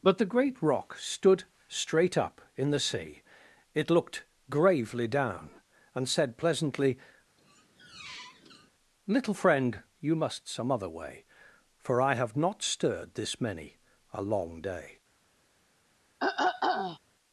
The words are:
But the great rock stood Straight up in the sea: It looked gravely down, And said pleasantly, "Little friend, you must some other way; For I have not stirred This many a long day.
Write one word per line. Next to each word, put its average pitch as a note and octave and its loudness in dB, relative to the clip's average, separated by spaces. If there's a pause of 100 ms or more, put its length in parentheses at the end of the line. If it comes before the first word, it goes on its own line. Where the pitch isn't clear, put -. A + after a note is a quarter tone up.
But F#3 6
the A3+ 2
great B3+ 0
rock C#3+ 0
stood - 4 (280)
Straight - 2
up G2+ -2 (140)
in C#3 0
the C#3+ 2
sea: D#2+ -6 (540)
It D3+ 0
looked - 2 (240)
gravely C#3 2
down, G#2+ -2 (320)
And B2+ -2
said C3 0
pleasantly, C#3+ 0 (2000)
"Little A3 0
friend, C3 2 (160)
you D3+ -2
must D#3 -4
some B2 -6
other G2 -2
way; D#2 -14 (540)
For B2 0
I C3+ 2
have A#2 -2
not E3+ -2
stirred F2+ -2
This - -8
many F2+ -6 (340)
a - -8
long F#2+ -4
day. E2+ -10 (2250)